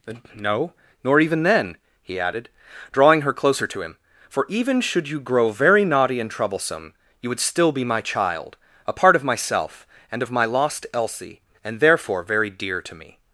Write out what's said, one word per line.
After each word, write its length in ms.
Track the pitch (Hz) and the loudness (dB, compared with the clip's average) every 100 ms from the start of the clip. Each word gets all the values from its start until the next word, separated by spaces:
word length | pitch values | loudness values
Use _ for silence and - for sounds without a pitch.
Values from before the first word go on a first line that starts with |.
| - 113 _ | -16 -16 _
No, 380 | 107 104 104 170 _ _ _ | -8 -4 -2 -4 _ _ _
nor 160 | 127 147 | 4 4
even 240 | 156 160 | 4 2
then," 340 | 165 214 98 85 _ _ | 2 2 0 -12 _ _
he 180 | - 92 | -10 -4
added, 300 | 90 - - _ - - - | -4 -4 -12 _ -20 -20 -6
drawing 300 | - 143 156 | 6 6 6
her 120 | 143 | 0
closer 340 | 131 143 135 110 | 0 0 0 -4
to 140 | 101 | -6
him, 160 | 82 - _ _ _ | -10 -12 _ _ _
"for 180 | - - | -4 -2
even 320 | 208 247 254 | -2 0 0
should 260 | - 180 143 | 0 -2 -4
you 120 | 151 | -8
grow 320 | 123 127 113 | 0 2 2
very 340 | 104 147 208 | 2 4 4
naughty 340 | 196 139 131 123 | 4 2 0 -2
and 120 | 110 | -6
troublesome, 640 | - 107 95 - 80 78 _ _ _ | -4 -4 -4 -8 -10 -14 _ _ _
you 80 | 120 | -6
would 100 | 120 | -4
still 320 | - - 165 | -2 2 2
be 120 | 135 | 2
my 180 | 120 113 | -2 -4
child 560 | - 117 95 82 - - _ _ - | -4 -2 -2 -2 -10 -20 _ _ -8
a 60 | |
part 220 | - 185 | 4 6
of 80 | 170 | 6
myself 600 | 135 120 - 101 78 - _ - _ | 0 -4 -2 -4 -4 -12 _ -20 _
and 120 | 117 | -8
of 100 | 120 | -4
my 140 | 123 113 | 0 0
lost 400 | 127 147 - - | 2 0 -4 -6
Elsie, 480 | 120 110 - 87 - _ _ 107 | -4 -4 -8 -14 -18 _ _ -12
and 160 | 113 | 2
therefore 420 | 151 165 - 95 | 4 4 0 -6
very 260 | 92 107 107 | -2 -2 -2
dear 300 | 95 98 92 | -4 -8 -6
to 160 | - 82 | -10 -18
me." 240 | 80 _ _ | -20 _ _